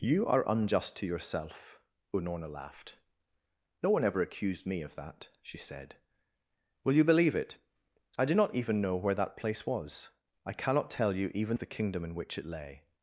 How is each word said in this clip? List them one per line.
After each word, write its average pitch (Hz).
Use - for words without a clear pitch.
"You 170
are 131
unjust 104
to -
yourself." 82
Unorna 85
laughed. 69
"No 190
one 175
ever 98
accused 92
me 92
of 73
that," -
she -
said. 69
"Will 131
you 151
believe 160
it? -
I 131
do 143
not 208
even 113
know 95
where 98
that 98
place -
was. 98
I 95
cannot -
tell 107
you 95
even 107
of 120
the -
kingdom 92
in 82
which -
it 73
lay. 73